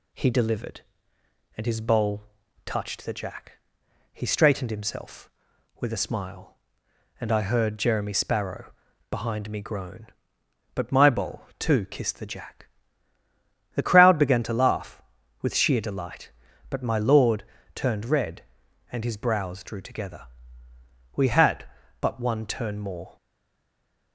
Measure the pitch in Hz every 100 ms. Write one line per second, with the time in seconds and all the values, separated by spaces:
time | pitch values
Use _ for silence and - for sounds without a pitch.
0 | _ - 131 120 113 110 - - _ _
1 | _ _ _ _ _ - 117 113 113 110
2 | 104 104 - _ _ _ - 113 - -
3 | - 110 95 - - - _ _ _ _
4 | _ - 131 - 151 135 117 107 104 -
5 | - - - _ _ _ _ _ 120 104
6 | - 107 92 95 95 _ _ _ _ _
7 | _ _ 110 110 98 120 110 107 120 110
8 | 104 98 - 113 98 - - _ _ _
9 | _ 101 117 107 104 107 98 101 92 98
10 | 107 _ _ _ _ _ _ - 117 135
11 | 143 117 80 - - _ - 131 98 -
12 | 104 - 101 95 - _ - _ _ _
13 | _ _ _ _ _ _ _ - - 180
14 | 180 156 135 120 117 117 131 82 - -
15 | _ _ _ _ 131 - - 123 104 98
16 | 87 - - _ - _ - 131 127 110
17 | 110 147 123 107 - - _ - 131 107
18 | 113 147 92 85 - _ _ _ _ 120
19 | 113 107 120 107 95 92 - 101 - -
20 | 98 80 - - - - - - - _
21 | _ - 131 139 143 87 - - _ _
22 | 117 120 120 110 107 - 117 104 101 87
23 | 90 - _ _ _ _ _ _ _ _
24 | _